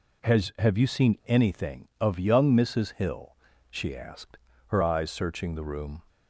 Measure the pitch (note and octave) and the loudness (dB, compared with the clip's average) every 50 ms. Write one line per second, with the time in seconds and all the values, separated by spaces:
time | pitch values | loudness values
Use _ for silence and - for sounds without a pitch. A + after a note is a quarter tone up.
0 | _ _ _ _ - A2+ A#2 A2 F#2+ - - - G2+ A2+ F#2 G#2+ C3 B2+ - - | _ _ _ _ 2 2 4 4 2 0 -4 0 0 0 2 2 0 0 2 2
1 | C3 A#2+ G2+ - _ - A#2+ B2 B2 G2+ F2 - - D2 C2+ C2 - _ _ _ | 2 2 2 0 _ 0 2 2 2 2 0 -4 -8 -8 -8 -12 -18 _ _ _
2 | A2+ G#2+ F2+ F2 F#2 G#2 A2+ C3 C#3+ D3 B2 A#2 A#2+ - - A#2 G#2+ - - - | -2 -2 -2 -2 0 4 4 4 6 6 4 4 2 2 -2 -4 -4 -4 -4 -6
3 | G2 E2+ B1+ - - - _ _ _ _ _ _ _ _ - - - D#2+ C2+ B1 | -4 -4 -4 -8 -12 -20 _ _ _ _ _ _ _ _ -12 -8 -8 -8 -8 -10
4 | A#1+ - - - - _ - _ _ _ _ _ _ _ - G2+ F2 E2+ E2 D#2+ | -14 -16 -16 -18 -20 _ -20 _ _ _ _ _ _ _ 0 2 2 2 2 0
5 | D#2+ D#2+ - - F#2+ F2 - - G2 F2 D#2+ D#2+ D#2 D2+ D2 D2 D2 D2 D2 E2+ | -2 -4 -4 -4 -6 -6 -4 -6 -6 -6 -6 -6 -6 -6 -6 -8 -8 -8 -12 -14
6 | - _ _ _ _ | -16 _ _ _ _